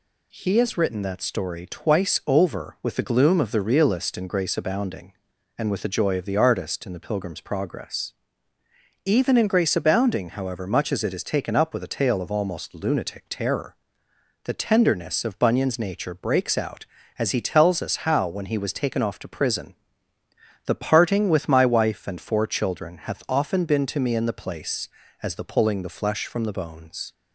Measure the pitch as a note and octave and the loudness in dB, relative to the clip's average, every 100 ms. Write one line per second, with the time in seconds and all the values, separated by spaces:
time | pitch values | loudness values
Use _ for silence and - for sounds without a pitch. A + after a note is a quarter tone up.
0 | _ _ _ - F3+ G#3 A#3+ - D#3+ A2 | _ _ _ -6 0 2 2 2 0 0
1 | G2 F#2 - - F#2 E2+ F2+ - - D#3 | -4 -4 -4 -2 -4 -4 -8 -4 2 2
2 | F#3+ - - C#3 F3 G2+ D#2 - A#2+ - | 2 -2 4 4 4 0 -6 -6 -4 -2
3 | G2+ A#2 D3 F#3 A2 A2 G2 C#3 C#3+ F2 | 0 4 4 4 2 0 2 4 4 2
4 | - - F#2 G2 F#2+ - F#2+ G2 G2 E2 | -4 -6 -4 -2 -2 -2 -2 -2 -4 -6
5 | G2 _ _ _ _ - A2 G2+ G#2 - | -14 _ _ _ _ -6 -2 -2 -2 0
6 | G2+ F#2 F#2+ G2 B2+ G2+ D#2 - G2 F2 | 0 0 0 2 4 4 -2 -8 -8 -12
7 | - G#2 E2+ D#2 - G2 G2 - - - | -6 -6 -6 -12 -6 -6 -6 -10 -10 -10
8 | - _ _ _ _ _ _ _ _ _ | -10 _ _ _ _ _ _ _ _ _
9 | F#3+ A3 C4 B3 G#3 F3+ E3 D#3+ D#3 F#3+ | 0 2 6 4 4 2 2 2 4 4
10 | C4 B2 F2 - F#2+ F2+ F#2 B2 - A#2+ | 4 0 -4 -6 -4 -4 0 0 2 -2
11 | G#2 F2+ - D3+ - A2 D#3+ G2 - - | -2 -4 -2 -2 0 0 0 -4 -8 -2
12 | C3+ G2 F2+ G#2 G2 F2 - E2+ G2+ B2+ | 0 0 0 -2 -2 -4 -10 -4 -2 -2
13 | - - _ - A#2+ C3+ - _ _ _ | -4 -12 _ -4 -2 -2 -6 _ _ _
14 | _ _ _ _ - - - A3+ G3 F#2+ | _ _ _ _ -8 -6 2 4 4 2
15 | E2+ - A2 - A#2 B2 C3+ A#2 G#2 E2+ | -2 -4 -4 2 4 4 0 -2 -6 -6
16 | - F2 A2 D3+ - - E2+ - - _ | -8 -6 -2 -2 0 -4 -4 -10 -20 _
17 | _ - A2+ B2 - D3+ E3+ E3+ - - | _ -4 -2 0 2 4 4 2 -4 -4
18 | D#3+ C#3+ F#2 F#2+ F#2+ A2 G2 - C#3 C#3 | 0 0 0 -4 -4 -2 -2 -2 -2 0
19 | G#2+ - - - C3 G2+ D2+ - _ _ | -2 -4 -14 -2 -2 -2 -8 -20 _ _
20 | _ _ _ _ - _ - A#2 - D#3+ | _ _ _ _ -20 _ -4 -4 4 4
21 | E3+ G3+ G#3 D#3 - C3 B2+ A#2 A2 G#2 | 6 2 2 0 4 4 4 4 2 -2
22 | - F2+ - G#2+ G#2+ - G2 F2+ E2+ F2 | -8 -10 -2 -2 -2 -2 -4 -4 -10 -10
23 | - G2 - C3 D3 F#3 D#3+ C#3+ C#3 C#3+ | -8 -8 -2 -2 0 -2 0 0 0 -2
24 | B2+ A#2 A#2 - - E2 - - - _ | 0 0 -2 -4 -8 -8 -4 -4 -6 _
25 | - _ G2+ - - - G#2+ G2+ F2+ - | -20 _ -8 -6 -2 2 2 0 -6 -4
26 | G#2 G#2 - A#2+ A2 G2 E2+ D#2+ E2 - | -4 -4 -6 -4 -4 -4 -8 -10 -14 -12
27 | - _ _ | -12 _ _